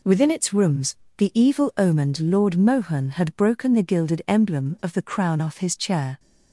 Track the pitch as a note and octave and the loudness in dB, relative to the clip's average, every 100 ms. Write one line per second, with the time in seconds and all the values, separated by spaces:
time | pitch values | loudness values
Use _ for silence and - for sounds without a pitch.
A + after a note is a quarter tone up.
0 | F#3+ F#3+ D4 D#4+ - G3+ F#3+ C#3 C3 - | 2 4 4 0 -2 0 2 0 -4 -10
1 | - - G3 A3+ B3+ C#4+ C#4+ - F#3+ D#3 | -20 -2 0 4 2 2 -2 2 2 2
2 | C#3+ C#3+ D#3+ G3 G#3 E3+ G#3 C4+ E3+ D3 | 0 -2 0 2 2 2 2 2 -2 -4
3 | C3+ C#3+ E3 - G3+ A#3 C4 A#3 F#3 F3 | -4 -2 -4 0 0 0 0 0 2 0
4 | D#3+ D#3+ - G#3+ G3+ D3 C3+ F3 F3+ G3 | 0 -2 0 0 2 0 -4 -6 -6 -6
5 | - - F3+ D#3 D#3+ - F3+ - - F3 | -6 -4 -2 -2 -4 -4 -6 -6 -4 -2
6 | C3 C3+ _ _ _ | -4 -10 _ _ _